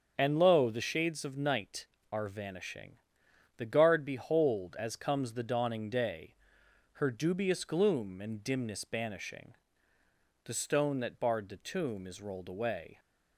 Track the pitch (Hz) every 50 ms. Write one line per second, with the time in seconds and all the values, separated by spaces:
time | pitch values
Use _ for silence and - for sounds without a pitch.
0 | _ _ _ - 139 143 147 156 175 185 180 151 131 117 107 117 - - - 160
1 | 165 170 160 - - 143 135 139 143 147 135 113 95 _ - - - _ _ _
2 | _ _ 110 110 107 101 98 107 101 98 92 90 - - - - 50 50 104 _
3 | _ _ _ _ _ _ _ _ _ _ _ - 127 110 113 147 156 165 165 156
4 | 139 143 139 120 - - 156 165 160 139 113 101 92 87 - - 110 117 - -
5 | - - 143 139 131 117 110 123 117 110 127 120 120 120 117 110 107 107 110 123
6 | 120 107 85 80 85 - _ _ _ _ _ _ _ _ _ _ _ _ _ -
7 | 147 135 120 - 147 170 185 180 202 185 180 - - - 156 165 202 214 175 127
8 | 107 95 92 92 101 110 113 104 104 127 135 131 123 110 101 - - _ - 113
9 | 117 110 101 - - - - 50 - - - _ _ _ _ _ _ _ _ _
10 | _ _ _ _ _ _ _ _ _ - 120 - - - 156 147 147 147 143 131
11 | 120 107 - _ 127 120 113 110 101 92 101 - _ - - 190 170 127 110 98
12 | 92 92 87 104 104 104 95 92 87 95 92 98 117 117 104 85 80 - - _
13 | _ _ _ _ _ _ _